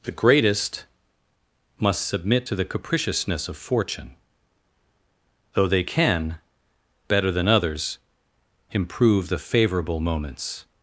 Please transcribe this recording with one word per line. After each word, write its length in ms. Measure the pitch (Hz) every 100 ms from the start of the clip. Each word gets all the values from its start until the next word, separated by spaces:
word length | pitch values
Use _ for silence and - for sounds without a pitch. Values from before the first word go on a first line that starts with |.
The 80 | -
greatest 720 | 85 113 147 110 104 - - - _ _ _ _ _ _ _ _ _
must 280 | 104 98 -
submit 400 | 95 90 123 -
to 100 | 95
the 80 |
capriciousness 840 | 90 - - 165 - 87 - 82 -
of 80 | 80
fortune; 580 | - 123 98 - 67 - _ _ _ _ _ _ _ _ _ _ _ _ _
though 160 | - 98
they 160 | 92
can, 560 | 87 - 156 85 80 82 _ _ _ _ _ _ _
better 240 | 101 95
than 160 | 90 92
others, 500 | 113 85 78 - - _ _ _ _ _ _ _
improve 560 | 104 90 - 120 101 87
the 120 | 80
favorable 600 | - 120 110 92 82 82
moments. 680 | 82 80 73 - - - - _